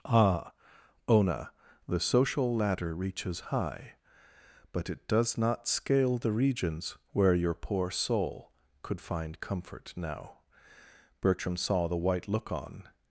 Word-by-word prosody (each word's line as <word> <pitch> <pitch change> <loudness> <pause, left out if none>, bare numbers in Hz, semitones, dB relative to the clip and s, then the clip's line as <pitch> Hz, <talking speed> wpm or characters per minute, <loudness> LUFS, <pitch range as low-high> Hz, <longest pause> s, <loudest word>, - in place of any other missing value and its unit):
Ah, 105 -8 +4 0.5
Ona, 100 - +4 0.4
the - - 0
social 125 -1 +3
ladder 95 -6 0
reaches 95 -1 -5
high, - - -3 0.8
but - - -4
it - - -8
does 115 +1 +3
not 120 +1 0
scale 130 -1 +3
the 115 -2 0
regions 105 - 0
where 95 -3 +5
your 85 -1 +1
poor 90 +1 -3
soul - - -1 0.3
could - - -5
find 80 -1 -6
comfort 95 -3 -7
now. 80 -4 -8 0.8
Bertram 90 -1 +1
saw 90 -1 +1
the 85 0 -2
white 90 +1 0
look 110 +2 -2
on - - -8
95 Hz, 130 wpm, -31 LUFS, 90-115 Hz, 0.8 s, where